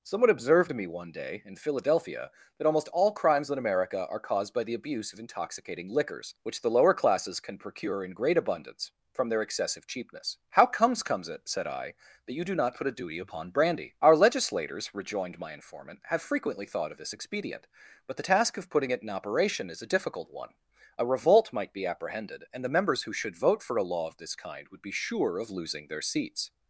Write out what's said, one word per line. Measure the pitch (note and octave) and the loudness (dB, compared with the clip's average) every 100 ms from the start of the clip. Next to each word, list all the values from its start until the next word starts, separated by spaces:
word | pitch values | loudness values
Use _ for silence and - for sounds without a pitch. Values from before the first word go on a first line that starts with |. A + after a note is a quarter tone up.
Someone | - G3+ A#3+ | -4 4 4
observed | D3 A#2+ E3 E3+ | 4 6 6 6
to | |
me | B2 F2+ | -2 -4
one | E2+ F2 | -6 -8
day, | D#2+ C2+ G2+ | -8 -8 -10
in | G2+ F#2+ | -12 -8
Philadelphia, | D3+ C3+ C3 D#3+ - B1+ C2 _ _ _ | -4 0 2 2 2 -10 -10 _ _ _
that | D3+ | 2
almost | D#3 - | 2 0
all | E3+ G#3 | 2 2
crimes | G#3 E3 C#3+ C#3 | 4 4 4 2
in | C#3 | -2
America | A2+ F#2 F#2 F#2+ F2+ | 2 2 0 -2 -4
are | G#2+ | -6
caused | - G2+ G2+ | -2 -2 -2
by | - | -4
the | G#2+ | -4
abuse | A#2 D3 B2 G2+ | -6 -4 -6 -6
of | F#2 | -12
intoxicating | A#2 - E2 - - F2 F2+ | -12 -8 -8 -8 -10 -10 -2
liquors, | B2+ C#3+ C#2+ - - | -2 -2 -6 -14 -12
which | A#2 - | -10 -4
the | A#2+ | 2
lower | A#2 E3 | 6 6
classes | F#3 B2 F#2+ - F2+ | 6 4 2 -2 -10
can | - G2+ | -10 -12
procure | G#2 - G#2+ G2 | -12 -8 -4 -4
in | F#2 | -6
great | F2+ C3 E3+ | -2 2 2
abundance, | A2 E2+ B1+ - - _ _ | 0 -4 -6 -12 -14 _ _
from | - A#2+ | -4 0
their | A2 | 0
excessive | G#2+ - F2 - - | -2 -2 -4 -4 -10
cheapness. | B2+ A2+ - - - _ | -12 -10 -10 -10 -12 _
"How | - A#3 | 6 6
comes | - A#3 B3 | 6 2 2
comes | - G#2+ E2 | -2 -4 -4
it," | D#2 - | -10 -6
said | - D#2 | -6 -4
I, | C2 C2+ - - _ - | -6 -8 -12 -20 _ -10
"that | |
you | C3+ | -6
do | F3 | -2
not | F3 B2 - | 0 -2 -2
put | C3+ | -6
a | |
duty | A#2 F2 D#2+ | -4 -8 -8
upon | F#2 D#2+ F2 | -8 -10 -2
brandy?" | C3 E3 E3 C2+ _ | 2 2 2 -8 _
"Our | D3+ | 8
legislators," | D#3+ G#3+ B3+ - F#2 D2+ E2 - | 10 8 6 -2 -2 -4 -8 -8
rejoined | G2+ F#2 G#2 F2+ E2+ | -8 -4 -4 -4 -6
my | D#2+ | -12
informant, | D2+ - D2+ C#2+ E2+ | -12 -16 -18 -16 -18
"have | - D#3+ | -4 -4
frequently | - C#4+ - - - | -2 -2 -2 -6 -6
thought | - D#3 | -4 -4
of | D#3 | -6
this | - | -12
expedient; | - - G#3 A#2 - _ _ - - | -12 -8 -8 -6 -10 _ _ -20 -20
but | - - | -12 -8
the | D3 | 2
task | F#3+ A3+ - | 4 4 -4
of | E3+ | 0
putting | D3+ C3+ | 0 0
it | A#2+ | -2
in | G#2+ | -2
operation | F#2+ G#2 B2 G3+ - F#2+ | -6 -2 0 0 0 -8
is | E2+ | -10
a | - | -2
difficult | F#3+ E3+ F#2 D2 | -2 0 -8 -10
one; | C#2 A#1 _ _ _ - - | -12 -12 _ _ _ -16 -4
a | A#2+ | 0
revolt | B2+ D3 G#3+ - | 2 8 8 6
might | A2+ G2 | -6 -6
be | G2 F2+ | -4 -4
apprehended, | E2+ E2 G#2+ G2+ - - | -4 -6 -8 -8 -12 -14
and | B2+ B2+ | -8 0
the | D#3 | 0
members | G3 B2+ | 2 -2
who | - | -4
should | G#2 A2+ F2 | -6 -6 2
vote | C#3 G#3+ | 2 2
for | - A#2 | 0 -2
a | |
law | F2+ F2 E2 | 0 -2 -4
of | - | -8
this | D#2+ - | -14 -12
kind | E2+ C#2+ D2 | -12 -14 -16
would | F#2 | -14
be | G2+ | -10
sure | - - A#3 B2 F2 | -8 -6 0 0 -2
of | A2+ | -4
losing | F#2 D#2+ D2+ D2 | -6 -6 -8 -8
their | D#2 | -8
seats." | - D#3 A#2+ - - _ | -4 -4 -4 -8 -10 _